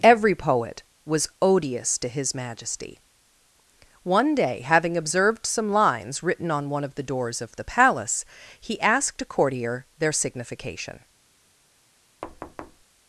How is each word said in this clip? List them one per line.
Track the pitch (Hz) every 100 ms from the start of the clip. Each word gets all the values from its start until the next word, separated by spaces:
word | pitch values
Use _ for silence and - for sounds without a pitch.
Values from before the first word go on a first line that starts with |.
Every | 220 233 214
poet | 175 156 127 113 - _ _
was | - 156 - _
odious | 190 190 147 120 110 -
to | 123
his | 135 131
majesty. | 135 123 113 113 - - - _ _ _ _ _ _ _ _ _ _
One | 175 190 285
day, | 285 147 110
having | 123 165 170 170
observed | 156 185 202 226
some | - - 214
lines | 208 202 120 98 139
written | 180 - 170
on | 147 143
one | 143
of | 143
the | 143
doors | 135 131 120 117
of | 117
the | -
palace, | - - 254 156 104 - - - - -
he | - 220
asked | 202 254 277 -
a |
courtier | 262 - 143 127 117 123 - _
their | 156
signification. | 151 135 127 117 117 - 82 - - _ _ _ _ _ _ _ _ _ _ _ _ - - - - - _ _ _